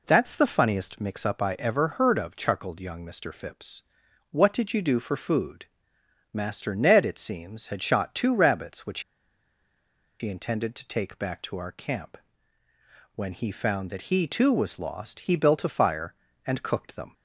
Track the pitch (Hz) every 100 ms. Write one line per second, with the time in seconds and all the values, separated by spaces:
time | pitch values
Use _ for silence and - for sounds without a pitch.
0 | - 170 254 - 294 - 117 98 - -
1 | 101 - 107 - 98 95 117 120 156 -
2 | 262 - 82 - - 101 95 85 92 85
3 | 85 - 85 - 78 - - - _ _
4 | _ _ _ 147 202 - 214 220 165 120
5 | - 139 - 151 78 - - _ _ _
6 | _ _ _ 107 104 - - 98 143 214
7 | 110 - - 90 87 110 - 98 - 117
8 | 90 - 254 233 160 92 82 - - 90
9 | - _ _ _ _ _ _ _ _ _
10 | _ _ 110 90 - 110 113 - - 117
11 | 98 - 98 87 - 92 87 - - 120
12 | 80 - _ _ _ _ _ _ _ -
13 | _ - 98 - 113 - 117 98 95 95
14 | - 185 165 - 269 214 101 - 82 80
15 | - - - 175 151 151 160 - 104 78
16 | 82 _ _ _ - 127 - - - -
17 | - _